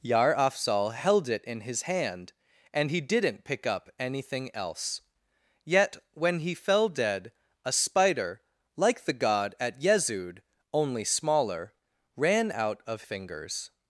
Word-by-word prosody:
Yar 120 -1 +4
Afzal 135 -6 +1
held 200 - +3
it - - -2
in 115 -2 -8
his 120 +1 -3
hand, 90 - -3 0.4
and 150 0 +1
he 175 +2 +1
didn't 215 - 0
pick - - -5
up - - -2
anything 130 0 -5
else. - - -4 0.6
Yet 190 +5 +4 0.2
when 170 +2 +1
he 175 +2 -3
fell 200 +5 +3
dead, 105 - -2 0.3
a - - -2
spider, 340 - +3 0.3
like 235 +5 +2
the 160 - +1
god 105 -4 +1
at 125 +1 -3
Yezud, 100 - +2 0.3
only 135 -8 0
smaller, 150 +5 +1 0.4
ran 215 - +3
out 110 -1 -3
of 110 -1 -7
fingers. 95 -2 -8
140 Hz, 140 wpm, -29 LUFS, 115-185 Hz, 0.6 s, Yar